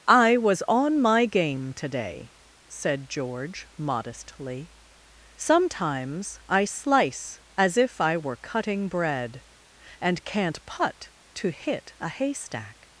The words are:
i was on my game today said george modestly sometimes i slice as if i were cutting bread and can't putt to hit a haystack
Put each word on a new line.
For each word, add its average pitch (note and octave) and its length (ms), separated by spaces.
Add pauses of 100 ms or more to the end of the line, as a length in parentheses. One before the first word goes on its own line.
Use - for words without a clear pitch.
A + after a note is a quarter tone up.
i A#3 300
was G#3 300
on D4 340
my A3+ 240
game C#3 480
today A2+ 640 (320)
said C#3 420
george C3 580 (100)
modestly C3 920 (640)
sometimes E3+ 1040 (100)
i G3 160
slice - 720 (180)
as F#3+ 200
if B3 240
i E3 160
were C#3 200
cutting G3+ 520
bread C3+ 540 (560)
and F3+ 260
can't F#3 400
putt - 440 (260)
to - 140
hit - 500
a E3 100
haystack B2 800 (100)